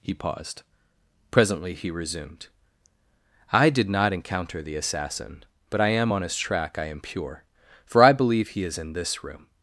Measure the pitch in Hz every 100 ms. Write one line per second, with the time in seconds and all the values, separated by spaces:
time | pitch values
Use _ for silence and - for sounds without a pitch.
0 | - - 85 - - - _ _ _ _
1 | _ _ _ 127 104 90 90 85 92 85
2 | 85 82 71 80 - _ _ _ _ _
3 | _ _ _ _ _ 107 156 131 98 98
4 | 101 92 - 92 85 85 78 76 - 80
5 | 73 - - 80 - _ _ 104 107 113
6 | 117 98 87 - - 92 78 - 78 76
7 | - 95 71 78 _ _ _ - _ 117
8 | 127 139 127 113 107 104 90 80 80 85
9 | 85 - 71 73 - _